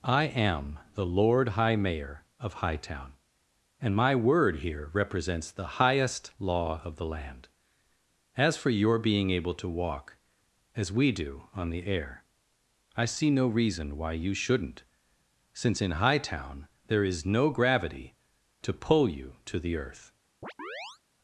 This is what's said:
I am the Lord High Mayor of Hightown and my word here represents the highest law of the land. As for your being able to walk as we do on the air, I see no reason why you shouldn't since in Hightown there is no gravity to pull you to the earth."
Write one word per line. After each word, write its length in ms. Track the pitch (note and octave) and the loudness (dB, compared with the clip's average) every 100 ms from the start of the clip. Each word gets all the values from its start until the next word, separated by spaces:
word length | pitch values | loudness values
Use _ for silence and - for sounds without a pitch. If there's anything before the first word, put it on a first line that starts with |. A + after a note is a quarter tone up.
I 200 | - C3 | 2 2
am 560 | D#3 B2+ G#2 D#2 C#2+ D2+ - | 2 2 2 2 -4 -10 -10
the 100 | - | -4
Lord 440 | F2+ F2+ A2 B2+ B2 | 0 4 6 6 2
High 260 | G2+ A2+ | 2 2
Mayor 480 | A2 G2 D#2+ C#2+ D2 _ _ | 4 2 -2 -6 -12 _ _
of 160 | G#2 | -8
Hightown 580 | - F2+ D2+ - D2 C2+ - _ _ _ _ _ _ | -4 -4 -4 -6 -12 -12 -20 _ _ _ _ _ _
and 160 | B2 G2 | -2 2
my 180 | B2+ | 2
word 460 | C3 A2+ E3+ A#2+ D2+ | 4 4 4 2 0
here 300 | E2+ D2+ D2 | -6 -6 -2
represents 580 | F#2+ G2+ F#2 E2+ E2+ - | 0 0 -2 -2 -4 -6
the 280 | - F2 - | -10 -10 2
highest 520 | B2+ C3+ C3 - - - | 2 4 0 -4 -14 -8
law 420 | F#2+ F2 E2 D#2 | -2 0 0 -4
of 120 | F2 D#2 | -8 -8
the 80 | |
land. 440 | E2 D#2 C#2 B1+ - _ _ _ _ _ _ _ _ - | -6 -6 -10 -14 -20 _ _ _ _ _ _ _ _ 0
As 200 | D3 D3+ | 0 2
for 140 | C#3 | 0
your 300 | G#2+ G#2+ A2+ | 4 4 4
being 320 | A2+ G#2 F#2+ | 4 2 2
able 220 | F2+ E2+ | 0 0
to 140 | E2+ F#2 | -4 -4
walk 480 | E2+ F2 C#2+ - - _ _ _ _ _ - | -2 -4 -4 -12 -20 _ _ _ _ _ -6
as 160 | F#2+ | -2
we 180 | A2 C#3+ | 2 2
do 380 | F#2+ C#2+ C#2 - | 0 -6 -8 -12
on 180 | G2 E2+ | -6 -4
the 140 | E2+ | -4
air, 380 | F2+ F#2 C#2 C2+ _ _ _ _ _ _ _ - | -2 -4 -4 -14 _ _ _ _ _ _ _ -4
I 100 | A#2+ | -2
see 220 | - D3+ | 0 2
no 200 | C#3 B2+ | 4 2
reason 480 | A2 A2+ E2 D2 D2 | 2 2 0 -6 -6
why 160 | D#2+ | -4
you 220 | D#2+ F2+ | -2 -2
shouldn't 500 | G2 - B2+ - - _ _ _ _ _ _ _ | -4 0 0 0 -10 _ _ _ _ _ _ _
since 300 | - B2+ G2 | -4 -2 0
in 80 | G2 | -2
Hightown 760 | D#2+ A#2 D3 - D2+ C2+ C#2 D2+ _ _ | 2 2 2 -2 -8 -8 -14 -16 _ _
there 160 | G#2+ | 2
is 240 | G2 F2 E2+ | 2 0 0
no 240 | A2 D3+ | 2 2
gravity 640 | B2+ B2 B2+ E2 C2+ - _ _ _ _ _ | 2 2 2 0 -8 -16 _ _ _ _ _
to 100 | - | -8
pull 360 | - - D#3 B2 | -6 4 4 4
you 260 | C#2 C2 C2 - | 0 -12 -16 -8
to 120 | F2+ | -6
the 160 | E2+ | -4
earth." 380 | E2 C2 - - _ _ _ - - - - G5+ - _ _ | -4 -6 -14 -20 _ _ _ -18 -14 -14 -12 -14 -18 _ _